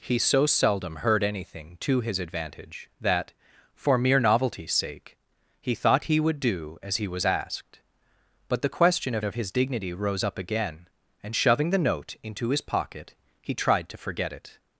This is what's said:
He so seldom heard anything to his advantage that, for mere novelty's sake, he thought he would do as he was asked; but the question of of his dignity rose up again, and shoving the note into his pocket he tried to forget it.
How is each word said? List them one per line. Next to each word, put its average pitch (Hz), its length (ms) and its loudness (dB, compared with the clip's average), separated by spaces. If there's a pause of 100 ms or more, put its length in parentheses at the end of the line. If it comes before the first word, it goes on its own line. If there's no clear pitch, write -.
He 120 140 0
so 139 300 4
seldom 95 480 0
heard 101 280 2
anything 90 580 -6
to 131 200 2
his 110 160 -4
advantage 82 720 -8 (100)
that, 90 340 0 (420)
for 131 240 2
mere 131 200 4
novelty's 117 540 2
sake, 76 420 -4 (440)
he 123 160 -2
thought 123 300 2
he 156 140 2
would 156 200 0
do 85 420 -2
as 98 160 -4
he 104 100 -2
was 90 160 -4
asked; - 580 -2 (680)
but 123 140 0
the 139 120 -2
question 170 380 2
of 107 120 -2
of 101 120 -2
his 113 180 -4
dignity 123 400 0
rose 98 320 -2
up 101 120 -2
again, 92 520 -4 (340)
and 107 100 -8
shoving 123 380 2
the 190 80 2
note 123 440 0
into 113 260 -4
his 143 120 0
pocket - 540 -6 (260)
he - 140 -4
tried 95 340 0
to - 80 -14
forget 87 360 -4
it. - 260 -16 (200)